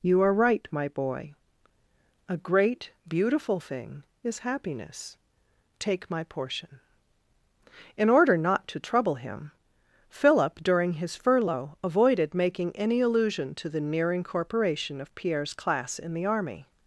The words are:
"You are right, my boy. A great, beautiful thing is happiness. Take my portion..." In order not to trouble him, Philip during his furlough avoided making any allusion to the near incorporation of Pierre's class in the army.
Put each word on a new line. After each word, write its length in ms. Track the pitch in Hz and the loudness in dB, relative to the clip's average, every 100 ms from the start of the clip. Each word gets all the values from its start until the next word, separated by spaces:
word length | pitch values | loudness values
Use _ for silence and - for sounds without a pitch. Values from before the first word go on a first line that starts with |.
"You 160 | 180 185 | 4 4
are 120 | 196 | 4
right, 340 | 196 240 220 - | 4 4 2 -2
my 160 | 147 143 | -6 -4
boy. 480 | - 135 127 147 147 _ _ _ _ _ _ _ _ - | -4 -4 -6 -10 -20 _ _ _ _ _ _ _ _ -8
A 80 | |
great, 560 | 180 - 185 208 247 - _ 165 | -8 2 2 2 0 -12 _ -6
beautiful 520 | 160 220 294 - 185 | -2 0 0 -2 -4
thing 480 | - 131 117 139 - _ | -4 -10 -10 -16 -18 _
is 160 | 233 - | -8 -6
happiness. 800 | 247 269 185 131 80 - - - _ _ _ _ _ _ | -6 -6 -6 -8 -10 -14 -18 -20 _ _ _ _ _ _
Take 280 | 208 185 - | -4 -4 -4
my 140 | 165 | -8
portion..." 560 | 165 - 131 - - 135 _ _ _ _ _ _ _ _ _ - - - | -6 -8 -8 -8 -12 -20 _ _ _ _ _ _ _ _ _ -20 -20 0
In 120 | 214 | 4
order 280 | 262 339 170 | 6 6 4
not 320 | 170 190 - | 2 0 -2
to 120 | 156 | -12
trouble 360 | - 233 214 135 | 0 0 0 -4
him, 340 | 123 104 147 _ _ _ _ _ _ | -8 -12 -14 _ _ _ _ _ _
Philip 520 | - 285 294 147 - | 2 4 6 2 0
during 320 | 160 180 175 | 2 2 2
his 220 | 160 170 - | -2 -6 -2
furlough 640 | 254 254 208 135 139 - | 2 2 2 -2 -6 -8
avoided 520 | 185 170 247 226 151 175 | -2 4 4 4 0 0
making 400 | 180 185 175 - | 0 0 -6 -2
any 260 | 214 240 | 0 2
allusion 540 | 240 226 220 196 135 147 | 2 2 2 -2 -6 -6
to 140 | 156 | -6
the 120 | 156 | -4
near 300 | 151 160 170 | -2 0 0
incorporation 920 | 180 175 175 170 226 202 147 - 139 | -2 -2 -4 -2 0 0 -2 -6 -10
of 120 | 143 - | -12 -6
Pierre's 380 | 180 151 147 | -2 -2 -4
class 440 | - - 143 127 - | -6 -2 -2 -4 -10
in 160 | 165 | -6
the 120 | 165 190 | -4 -2
army. 420 | 220 165 90 - _ | -2 -4 -8 -16 _